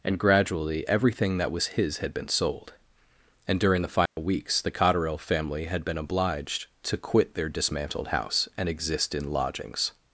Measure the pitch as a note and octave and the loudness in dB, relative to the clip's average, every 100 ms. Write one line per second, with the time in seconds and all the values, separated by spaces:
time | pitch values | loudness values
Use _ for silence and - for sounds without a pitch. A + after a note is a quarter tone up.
0 | - F#2+ G2+ G2 G2 F2 D#2 D#2+ - G#2 | -2 2 6 6 4 -2 -2 -2 2 4
1 | B2 - G2 F#2 D#2 E2+ - - E2 - | 4 2 0 2 0 -2 -2 0 0 -2
2 | D2 - - - D#2+ - - - _ _ | -4 -4 -4 -2 0 -4 -12 -20 _ _
3 | _ _ _ _ - F#2+ G2 F2+ F2 - | _ _ _ _ -2 2 4 4 2 2
4 | F2 - D#2+ F2+ - - - - F2+ F2 | 2 0 -2 -2 -2 -4 -4 4 4 4
5 | D#2+ D2+ - D#2+ D#2 D2+ E2 F2+ D#2 D#2+ | 0 -4 0 0 0 -4 -4 -4 -2 -4
6 | D#2 F#2 F#2 D2 C#2+ - - _ - G2 | -2 0 0 -2 -6 -8 -10 _ -6 -6
7 | - A2+ - - D#2 C#2+ - D2 D2 - | 2 2 2 -2 -4 -2 -2 -2 -4 -6
8 | - C2+ G#1 - - - F2 D#2 D#2 D#2 | -2 -2 -2 -4 -4 -2 -4 -2 -2 -2
9 | - D2 C#2+ C#2+ C2 - - - - - | -2 -4 -2 -2 -2 -4 -10 -6 -6 -6
10 | _ | _